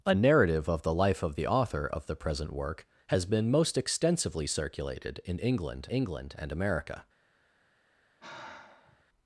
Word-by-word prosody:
A 195 Hz, -2 st, +4 dB
narrative 85 Hz, -, +6 dB
of 85 Hz, -2 st, 0 dB
the 80 Hz, 0 st, 0 dB
life 95 Hz, +2 st, +3 dB
of 85 Hz, -5 st, -3 dB
the -, -, -2 dB
author -, -, +1 dB
of -, -, -6 dB
the -, -, -4 dB
present 75 Hz, +1 st, -5 dB
work 70 Hz, -1 st, -7 dB, 0.2 s
has 90 Hz, -2 st, +2 dB
been 110 Hz, +2 st, +2 dB
most 155 Hz, +1 st, +4 dB
extensively 160 Hz, -, +1 dB
circulated -, -, -5 dB
in 90 Hz, -, -5 dB
England 120 Hz, +5 st, -3 dB
England 120 Hz, -, -4 dB
and 75 Hz, -1 st, -8 dB
America. 95 Hz, -1 st, -3 dB
95 Hz, 145 wpm, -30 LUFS, 80-130 Hz, 0.2 s, narrative